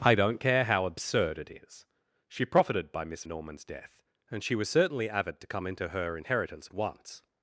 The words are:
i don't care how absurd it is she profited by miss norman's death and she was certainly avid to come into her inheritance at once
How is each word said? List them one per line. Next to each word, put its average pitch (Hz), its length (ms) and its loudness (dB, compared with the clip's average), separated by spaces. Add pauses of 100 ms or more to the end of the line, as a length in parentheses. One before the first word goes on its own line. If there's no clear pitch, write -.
i 120 120 8
don't 104 240 4
care 131 240 4
how 101 240 2
absurd 82 500 0
it 76 140 -10
is - 340 -18 (420)
she - 160 -6
profited 101 480 2
by 80 120 -4
miss 80 220 -10
norman's 78 380 -10
death - 400 -16 (260)
and 107 140 -6
she - 100 0
was 107 140 0
certainly 151 420 2
avid 98 300 -4
to - 80 -20
come 95 180 -4
into 92 220 -4
her 87 280 -2
inheritance 82 520 -4
at - 80 -20
once - 480 -6 (220)